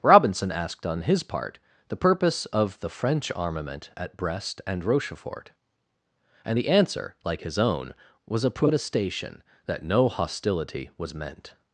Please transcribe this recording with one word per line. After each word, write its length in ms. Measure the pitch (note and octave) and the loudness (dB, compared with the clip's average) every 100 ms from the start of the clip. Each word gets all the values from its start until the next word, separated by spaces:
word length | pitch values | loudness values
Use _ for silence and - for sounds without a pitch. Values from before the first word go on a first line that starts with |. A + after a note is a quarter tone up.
Robinson 500 | C3+ G3 C3 F#2 F#2+ | 10 8 8 0 -2
asked 340 | E2 E2+ - | -2 -4 -4
on 180 | E2+ E2 | -4 -2
his 200 | E2 F#3 | 2 0
part 360 | - - G#1+ - _ _ _ | 0 -6 -6 -12 _ _ _
the 60 | |
purpose 500 | - F#3 F#3 F3 - - | 0 2 4 2 0 -2
of 320 | G#2+ G#2+ - | 0 0 -2
the 100 | E2+ | -10
French 420 | - B2 D3+ - | -2 0 0 -2
armament 560 | - F2 D#2+ D2 C#2+ - | -4 -2 -4 -6 -10 -14
at 220 | - F2+ - | -10 -10 -4
Brest 440 | F2 F#2+ - - | -4 -4 -6 -10
and 180 | - F2+ | -6 -4
Rochefort; 680 | F2+ C#3 - - - - - _ _ _ _ _ _ _ _ _ | 0 0 0 -10 -12 -12 -16 _ _ _ _ _ _ _ _ _
and 140 | - | -2
the 140 | A2+ - | -2 2
answer, 460 | F#3+ F#3+ - - _ | 2 2 -2 -8 _
like 180 | E2+ E2 | -6 -4
his 180 | E2 D#2 | -4 0
own, 360 | A#2 D2+ C2 - - _ - | 2 0 -6 -14 -20 _ -6
was 180 | A2 | -2
a 60 | B2 | -2
protestation 920 | - D3+ D3+ - A#2+ F#2+ - - - _ _ - | 2 2 2 -2 -2 -2 -4 -10 -14 _ _ -8
that 160 | E2+ | -6
no 260 | D#2+ G#2+ B2+ | 2 4 4
hostility 840 | - E2 - G#2+ F2+ D2+ - B1+ - | 2 -4 -2 -2 -2 -2 -8 -10 -10
was 180 | D#2+ | -10
meant. 400 | D#2 D2 - - _ _ | -8 -10 -10 -20 _ _